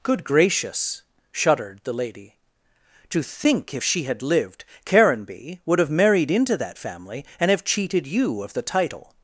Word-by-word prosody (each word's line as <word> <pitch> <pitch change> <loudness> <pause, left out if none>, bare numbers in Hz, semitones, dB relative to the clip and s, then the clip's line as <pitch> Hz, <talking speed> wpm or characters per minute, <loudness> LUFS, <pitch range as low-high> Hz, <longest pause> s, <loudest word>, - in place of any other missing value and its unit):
"Good 260 -1 -1
gracious!" 160 +6 +1 0.3
shuddered 100 0 0
the - - -5
lady, 115 -5 -8 0.7
"to 165 - -1
think 290 - -1
if - - -5
she 175 -5 +1
had 130 -1 -5
lived, 135 - -1 0.2
Caranby 180 - +2
would 175 +2 +1
have 170 -4 +3
married 180 -1 +4
into 225 +4 +2
that - - -8
family 95 +11 -11
and 175 +3 +3
have 200 -4 +2
cheated 190 -6 -1
you 160 - -2
of 100 0 -13
the - - -3
title." 185 -5 -3
170 Hz, 160 wpm, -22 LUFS, 125-195 Hz, 0.7 s, married